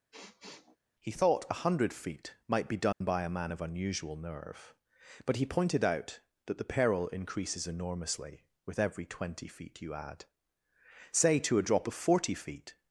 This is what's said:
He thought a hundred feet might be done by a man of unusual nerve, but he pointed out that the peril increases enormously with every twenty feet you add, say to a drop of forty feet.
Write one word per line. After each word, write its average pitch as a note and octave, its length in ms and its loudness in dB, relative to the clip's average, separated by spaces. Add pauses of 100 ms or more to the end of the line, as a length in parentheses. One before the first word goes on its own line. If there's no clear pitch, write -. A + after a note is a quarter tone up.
(1000)
He A2 120 -4
thought F3 380 4
a - 120 -2
hundred D#3+ 320 2
feet - 420 -8 (120)
might A2+ 200 0
be A2 80 0
done G2 300 2
by F2+ 180 2
a F2 80 -2
man F2 200 -2
of E2 100 -6
unusual E2+ 560 -4
nerve, - 560 -10 (520)
but B2 120 2
he C3 80 0
pointed D#3 400 2
out E2+ 360 0 (260)
that G2 120 -4
the G#2 60 -8
peril G#2+ 440 2
increases F2+ 580 -6
enormously E2+ 760 -6 (220)
with F#2+ 120 -4
every G2 280 0
twenty E2+ 420 -8
feet - 340 -14
you D#2 120 -8
add, D2+ 300 -10 (840)
say D#3 300 6
to B2 180 4
a G2 40 6
drop G2 260 4
of A#2+ 80 -2
forty E3+ 400 2
feet. - 400 -10 (160)